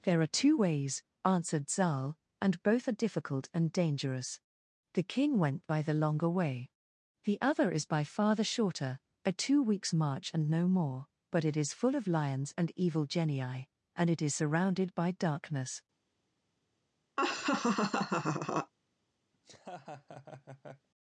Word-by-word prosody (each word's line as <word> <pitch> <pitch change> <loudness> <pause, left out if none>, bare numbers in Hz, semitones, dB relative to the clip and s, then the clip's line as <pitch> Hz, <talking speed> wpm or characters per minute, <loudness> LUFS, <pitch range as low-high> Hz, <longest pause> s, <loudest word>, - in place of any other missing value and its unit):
"There 175 -5 +4
are 155 - +2
two 295 +3 +7
ways," 145 - +1 0.2
answered 165 -5 +1
Zal, 155 -6 0 0.2
"and 190 -2 +1
both 235 +5 +3
are 230 -3 -1
difficult 150 -9 -3
and 165 -2 +1
dangerous. 140 -7 -1 0.5
The 185 - +1
King 265 - +1
went 150 0 0
by 155 -1 0
the 155 +1 -1
longer 155 +2 +2
way. 150 -8 -1 0.5
The 205 -1 +1
other 295 +4 +3
is 150 -2 -1
by 150 -2 0
far 210 +7 +2
the 220 - +1
shorter, 155 - -1 0.2
a 195 - +2
two 275 +10 +3
weeks' 210 -8 0
march 155 -1 0
and 155 -2 0
no 165 +3 +2
more; 145 -8 0 0.2
but 170 -2 +2
it 155 -1 0
is 150 -1 0
full 255 +4 +1
of 230 - -4
lions 145 -4 -1
and 170 -2 0
evil 165 -4 +1
Genii, 135 -5 -2 0.3
and 170 0 +3
it 165 -2 +1
is 145 -3 +1
surrounded 180 +5 +1
by 175 0 0
darkness. 150 -7 -3
165 Hz, 135 wpm, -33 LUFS, 145-190 Hz, 0.5 s, two